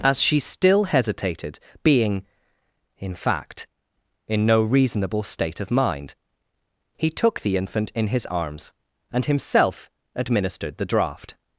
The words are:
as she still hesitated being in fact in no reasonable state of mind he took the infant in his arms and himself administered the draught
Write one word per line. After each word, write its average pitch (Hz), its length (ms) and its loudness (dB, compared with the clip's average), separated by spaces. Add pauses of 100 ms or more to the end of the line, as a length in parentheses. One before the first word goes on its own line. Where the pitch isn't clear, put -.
as 135 180 2
she - 180 2
still 196 460 2
hesitated 101 720 -2 (240)
being 110 420 2 (720)
in 95 180 -8
fact - 520 -6 (600)
in 107 180 0
no 113 160 6
reasonable 110 640 2
state - 360 -4
of 101 100 -6
mind 90 460 -2 (800)
he 160 140 -2
took - 300 0
the 95 160 0
infant 104 380 -2
in 110 140 0
his 120 180 -2
arms 78 460 -6 (400)
and 123 140 -2
himself 143 640 0 (260)
administered 104 600 -2
the 101 80 -2
draught 87 480 -4 (240)